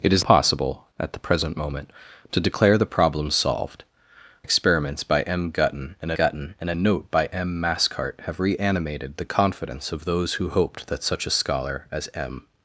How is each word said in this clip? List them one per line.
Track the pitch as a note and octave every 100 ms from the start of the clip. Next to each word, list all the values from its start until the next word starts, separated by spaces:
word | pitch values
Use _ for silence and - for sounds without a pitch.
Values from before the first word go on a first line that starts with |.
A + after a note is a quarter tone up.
It | G2+
is | F#2
possible, | - E2+ - C#2 C2+ C#2+ _ -
at | -
the | -
present | - E2+ D#2+
moment, | - D2 C#2+ C#2 - - - -
to | -
declare | G2 - G#2 G#2+
the |
problem | G#2+ - E2 D2+ D2+
solved; | - - A1 - - - _ _ - - _
experiments | - - - E2 C#2+ C#2+
by | - D2+
M. | - F2+ E2+
Gutton | D#2 D2+ C#2 C2+ -
and | E2
gutton | D#2+ D#2 D2+ D2 -
and | E2+
a |
note | E2+ G2+ F2+ -
by | D#2+ D#2
M. | F#2 F2+ F2
Mascart | E2+ E2 - - C2+ - -
have | E2+
reanimated | F#2+ - G2+ F#2+ D#2 D2 C2+ C#2+
the |
confidence | E2+ - G2 - - C2 -
of | E2
those | D#2+ F2 E2+
who | - E2+
hoped | F#2+ E2+ - -
that | C#2
such | - F2 -
a |
scholar | - - C#2 C2+ C2+ -
as | D2+ -
M. | - C2+ C2 _ _